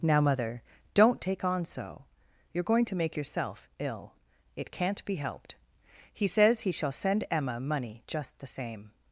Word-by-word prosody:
'Now, 155 -3 +4
mother, 125 -5 -1 0.3
don't 220 +4 +6
take 190 0 -3
on 180 -1 -1
so! - - -3 0.5
You're 175 +1 -2
going 230 +4 +3
to 195 - -4
make 165 -3 -2
yourself 150 -2 -2
ill. - - -7 0.4
It - - -9
can't 185 +3 -3
be 200 - -3
helped. 145 -4 -8 0.6
He 200 - 0
says 220 +4 +7
he 190 -5 -1
shall 145 -3 0
send 195 +8 +3
Emma 130 -7 -2
money 125 -5 -5
just 150 -4 -5
the 135 - -11
same. 115 -6 -4
160 Hz, 170 wpm, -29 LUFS, 135-195 Hz, 0.6 s, says